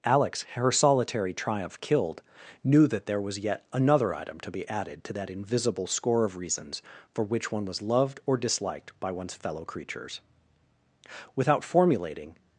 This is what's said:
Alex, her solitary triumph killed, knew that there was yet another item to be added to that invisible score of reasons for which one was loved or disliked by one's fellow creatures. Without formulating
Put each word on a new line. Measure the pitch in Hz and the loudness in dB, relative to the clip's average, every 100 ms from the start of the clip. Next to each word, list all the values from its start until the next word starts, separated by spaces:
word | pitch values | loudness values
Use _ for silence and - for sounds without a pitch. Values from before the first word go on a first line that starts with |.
Alex, | 120 139 104 - - | 6 4 4 -2 -10
her | - 127 | 0 2
solitary | - 147 135 113 113 92 | 6 6 6 2 -2 -2
triumph | 90 - 104 87 - | -4 -4 -4 -6 -10
killed, | - 147 85 - _ - - - | 0 0 0 -6 _ -20 -20 -6
knew | 131 147 147 | 4 6 6
that | 107 | 4
there | - 101 | -2 -2
was | 101 101 | -2 -4
yet | 104 98 _ | -4 -4 _
another | 131 131 147 107 | 2 4 6 4
item | 76 78 78 | -2 -8 -10
to | - | -10
be | 92 - | -8 -6
added | 107 92 76 | -6 -6 -10
to | - | -10
that | 101 95 | -8 -8
invisible | 95 101 120 117 95 92 | -8 -2 0 0 -2 -4
score | - 123 117 | -2 0 2
of | 110 92 | 2 -2
reasons | 87 - 73 - - - _ | -6 -6 -6 -14 -16 -20 _
for | - | -6
which | 104 117 - | -2 -2 -2
one | 110 | -4
was | 98 90 | -4 -6
loved | 104 120 135 139 - | 0 2 2 -2 -2
or | 127 | 0
disliked | 117 - 95 73 - _ | 0 -2 -4 -6 -14 _
by | 95 | -6
one's | 90 92 | -6 -8
fellow | - 92 78 | -8 -8 -8
creatures. | 80 90 71 62 60 - _ _ _ _ _ _ _ _ - - - - | -8 -10 -10 -12 -12 -16 _ _ _ _ _ _ _ _ -20 -20 -8 0
Without | 131 143 | 2 2
formulating | - 170 180 113 85 76 76 - _ | 4 4 6 4 -2 -8 -12 -18 _